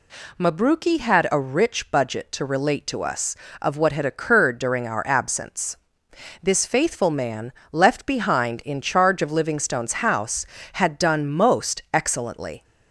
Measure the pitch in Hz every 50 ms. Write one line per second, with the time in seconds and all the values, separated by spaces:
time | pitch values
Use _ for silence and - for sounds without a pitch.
0 | _ _ - - - - - - 175 170 160 160 220 269 320 320 - 349 339 311
1 | 240 233 202 175 156 - - 147 135 131 131 160 220 233 - - - _ - 143
2 | 131 123 - 107 - _ - - 151 131 139 135 139 151 147 - _ - - 104
3 | 85 71 69 - - - - - - - - - - 151 143 147 160 151 139 156
4 | 143 131 - - - - 233 220 170 131 120 120 135 127 127 123 120 113 113 110
5 | - - 139 127 117 - - - - - _ - - - - _ _ _ _ _
6 | _ _ - - - - - - - 185 190 - - - - 247 311 330 - -
7 | 202 170 151 143 127 117 110 110 113 123 - - - _ - 156 180 226 - -
8 | - - 269 247 196 214 160 131 120 120 117 113 - 135 143 139 120 - - 185
9 | 185 185 190 175 170 147 151 160 160 160 151 147 - - 151 123 117 113 - -
10 | - 226 175 107 107 - - - - - - - - - - - 190 170 147 -
11 | 180 165 156 151 147 143 147 165 208 254 180 110 - - - - - _ - 156
12 | - - - - 120 117 - - 92 85 78 - _ _ _ _ _ _